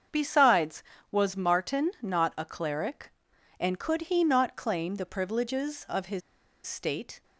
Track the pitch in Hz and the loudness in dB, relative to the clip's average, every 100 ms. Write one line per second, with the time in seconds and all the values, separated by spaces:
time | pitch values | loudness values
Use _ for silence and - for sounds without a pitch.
0 | _ 302 285 302 269 185 160 - - - | _ -4 2 6 8 6 2 -8 -20 -20
1 | _ 202 196 190 180 175 - 277 311 - | _ 0 0 0 2 2 0 -2 -2 -2
2 | 202 180 165 - 160 - 160 147 202 - | -2 0 0 -2 -10 -4 -2 -2 -4 -6
3 | - _ _ _ _ _ 185 185 - 320 | -20 _ _ _ _ _ -4 -2 -2 -2
4 | 320 349 320 254 254 - 240 175 170 202 | 0 2 4 4 0 -2 -2 -2 -2 -4
5 | 262 196 185 226 240 262 285 294 - 190 | -6 -4 -2 -2 -2 -2 -4 -8 -6 -6
6 | 180 190 _ _ _ _ - - 160 143 | -4 -8 _ _ _ _ -14 -6 -4 -4
7 | 233 - _ | -8 -18 _